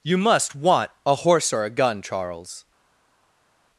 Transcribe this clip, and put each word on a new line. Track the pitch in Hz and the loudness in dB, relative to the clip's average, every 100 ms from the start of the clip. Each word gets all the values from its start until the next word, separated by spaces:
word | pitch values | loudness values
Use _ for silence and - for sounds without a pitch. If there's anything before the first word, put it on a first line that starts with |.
You | 151 185 | 0 0
must | 214 175 - | 4 2 0
want | 139 165 151 107 _ | -2 2 2 0 _
a | - | -2
horse | 139 170 170 - | 0 2 2 2
or | 117 | -4
a | 107 | -4
gun, | 117 127 104 | 0 0 0
Charles. | - 98 90 85 87 - _ _ _ _ _ _ _ _ _ _ _ | -8 -8 -6 -10 -16 -20 _ _ _ _ _ _ _ _ _ _ _